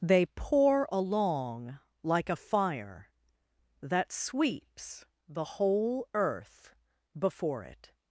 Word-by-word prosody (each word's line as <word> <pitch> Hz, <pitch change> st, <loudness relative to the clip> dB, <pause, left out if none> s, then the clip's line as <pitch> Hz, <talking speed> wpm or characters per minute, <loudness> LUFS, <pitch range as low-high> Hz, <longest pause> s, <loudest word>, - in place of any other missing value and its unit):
"They 180 Hz, 0 st, +7 dB
pour 275 Hz, -, +3 dB
along 155 Hz, -, -1 dB, 0.2 s
like 170 Hz, +1 st, +1 dB
a 175 Hz, -, 0 dB
fire 130 Hz, -, -2 dB, 0.7 s
that 180 Hz, +6 st, 0 dB
sweeps 315 Hz, -, -3 dB, 0.2 s
the 160 Hz, +5 st, -7 dB
whole 225 Hz, +6 st, +1 dB
earth 210 Hz, -3 st, -3 dB, 0.4 s
before 155 Hz, -, -2 dB
it." -, -, -20 dB
185 Hz, 95 wpm, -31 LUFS, 150-215 Hz, 0.7 s, They